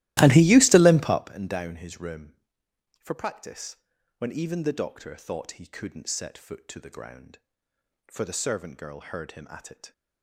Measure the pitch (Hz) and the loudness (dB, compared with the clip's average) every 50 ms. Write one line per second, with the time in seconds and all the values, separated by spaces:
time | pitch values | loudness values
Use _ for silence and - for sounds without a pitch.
0 | _ _ _ - 151 143 123 160 165 165 226 262 254 - 226 180 170 170 165 147 | _ _ _ 4 4 8 8 8 8 8 8 6 8 8 6 8 8 8 6 6
1 | - - 95 - - - - 95 98 87 98 90 87 85 85 80 85 85 - - | 2 -2 -4 -4 -4 -12 -14 -14 -10 -8 -8 -8 -8 -10 -12 -14 -16 -16 -16 -14
2 | 87 85 80 78 76 76 _ _ _ _ _ _ _ _ _ _ _ _ _ _ | -12 -12 -12 -14 -18 -20 _ _ _ _ _ _ _ _ _ _ _ _ _ _
3 | _ - - - - 202 - - - - - - - - - _ _ _ _ _ | _ -14 -12 -10 -10 -12 -12 -12 -20 -20 -18 -16 -18 -18 -18 _ _ _ _ _
4 | _ _ _ _ 120 120 - 147 165 165 170 175 156 147 135 - 95 - - - | _ _ _ _ -10 -10 -8 -8 -8 -8 -8 -6 -6 -6 -6 -6 -8 -8 -10 -16
5 | - - 73 - - - 92 80 - - - - 87 _ - - 107 92 _ 76 | -20 -20 -20 -18 -12 -12 -10 -10 -10 -14 -18 -20 -20 _ -16 -14 -14 -14 _ -14
6 | 73 - - - 90 73 _ - - _ - - _ - - - - 71 - - | -12 -10 -10 -10 -12 -14 _ -20 -18 _ -18 -18 _ -20 -20 -20 -20 -18 -18 -18
7 | 57 60 62 64 67 73 - _ _ _ _ _ _ _ _ _ _ _ _ _ | -18 -18 -20 -20 -20 -20 -20 _ _ _ _ _ _ _ _ _ _ _ _ _
8 | _ _ - - 110 87 87 - - 139 113 95 82 85 67 - 80 73 73 73 | _ _ -10 -10 -10 -8 -8 -8 -6 -6 -6 -8 -10 -16 -16 -16 -16 -16 -16 -16
9 | - - - 87 78 73 - - 76 - - 78 _ - - _ - - _ _ | -16 -14 -12 -12 -12 -14 -16 -20 -18 -18 -20 -20 _ -20 -20 _ -20 -20 _ _
10 | _ _ _ _ | _ _ _ _